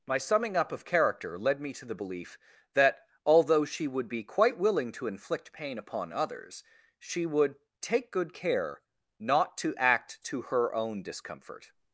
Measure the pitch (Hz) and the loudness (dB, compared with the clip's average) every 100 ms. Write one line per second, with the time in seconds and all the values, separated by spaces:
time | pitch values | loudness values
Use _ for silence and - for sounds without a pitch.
0 | - 135 - 214 226 185 156 131 - 170 | -2 -4 2 2 2 0 0 -4 0 2
1 | 131 - 87 87 117 143 143 127 123 98 | 2 0 -8 -2 0 0 -4 -10 -10 -6
2 | 98 92 85 - _ _ _ 139 139 - | -6 -6 -10 -16 _ _ _ 4 4 4
3 | _ _ - 165 143 156 147 - 151 131 | _ _ 6 6 8 2 2 -4 -4 -2
4 | 117 117 107 - 233 202 202 185 120 - | -4 -6 -4 2 2 4 0 0 -2 -6
5 | 117 98 - 165 - - 147 117 - 110 | -6 -8 -4 -6 -6 -12 -10 -10 -8 -8
6 | 85 87 156 - 87 - _ _ _ _ | -6 -4 -4 -6 -14 -20 _ _ _ _
7 | - 175 165 147 143 135 _ _ - 240 | -8 -6 -2 2 2 0 _ _ -2 -2
8 | 247 190 175 - 180 113 78 71 _ _ | 0 -4 -4 -4 0 0 -2 -8 _ _
9 | _ _ 110 143 - - 160 - 127 120 | _ _ 0 2 0 -2 -6 2 4 4
10 | - - - 135 - 127 117 113 113 104 | 0 -16 -8 -8 -2 0 0 0 -4 -6
11 | 87 78 - 71 - - - _ _ | -10 -12 -12 -14 -14 -18 -20 _ _